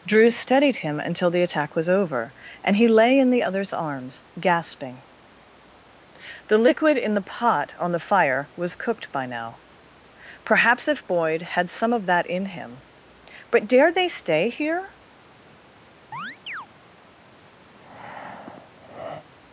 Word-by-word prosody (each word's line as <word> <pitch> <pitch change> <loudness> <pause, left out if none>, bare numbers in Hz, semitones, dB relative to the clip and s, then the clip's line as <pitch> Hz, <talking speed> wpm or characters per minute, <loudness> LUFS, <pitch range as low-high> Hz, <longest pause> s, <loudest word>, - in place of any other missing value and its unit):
Drew 220 +5 +5
steadied 260 +3 +3
him 150 -1 -6
until 175 +3 -1
the 175 0 0
attack 150 -4 -3
was 165 0 -2
over 175 - -1 0.3
and 190 - +2
he 235 +3 +5
lay 230 +4 +5
in 260 -2 +4
the 250 -1 +2
other's 195 +2 -3
arms, 135 -5 -6 0.2
gasping. 165 -7 -2 1.4
The 215 - +4
liquid 300 +5 +3
in 215 -3 -2
the 205 - -1
pot 230 +4 -2
on 175 +2 -4
the 170 - -2
fire 145 -6 +1
was 175 +1 -2
cooked 230 -2 -7
by 135 -2 -5
now. 115 -1 -11 0.8
Perhaps 240 +4 +4
if 300 -3 -2
Boyd 165 -2 -2
had 180 0 -3
some 225 +5 -1
of 225 -6 -3
that 175 -2 +2
in 185 +3 -5
him... 130 -9 -15 0.7
But 235 -3 +2
dared 280 +9 +5
they 370 0 +2
stay 170 - 0
here? 320 +9 -5
185 Hz, 130 wpm, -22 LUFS, 160-235 Hz, 1.4 s, Drew